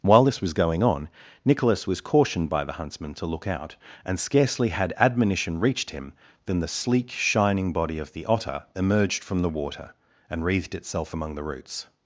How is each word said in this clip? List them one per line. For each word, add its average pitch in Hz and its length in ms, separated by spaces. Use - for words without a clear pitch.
While 107 220
this 135 180
was 87 120
going 85 280
on, 80 280
Nicholas 127 420
was 92 140
cautioned 92 480
by 73 160
the 73 100
huntsman 76 420
to 85 100
look 80 200
out, 76 300
and 92 120
scarcely 131 520
had 90 260
admonition 104 640
reached 127 300
him 69 240
than 92 140
the 82 80
sleek 123 420
shining 98 640
body 80 240
of 76 160
the 82 100
otter 73 400
emerged 95 480
from 90 200
the 87 80
water, 73 440
and 82 140
wreathed 92 300
itself 82 400
among 78 220
the 73 100
roots. - 440